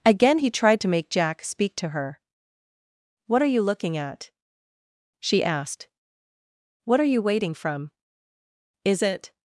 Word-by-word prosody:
Again 245 +8 +6
he 275 -5 +1
tried 220 -1 +4
to 200 - -1
make 165 -3 0
Jack 160 -2 -1
speak 200 -2 -3
to 170 - -4
her. 145 -1 -7 1.1
"What 240 +3 +3
are - - +4
you 250 -5 +2
looking 200 -5 -2
at?" 145 - -9 0.9
she - - +2
asked. 485 - -4 1.0
"What 245 +3 +3
are 300 -2 +3
you 240 -3 +2
waiting 205 -4 -1
from? 150 -2 -7 0.9
Is 195 -1 +2
it 195 -4 -2
200 Hz, 145 wpm, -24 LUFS, 160-235 Hz, 1.1 s, Again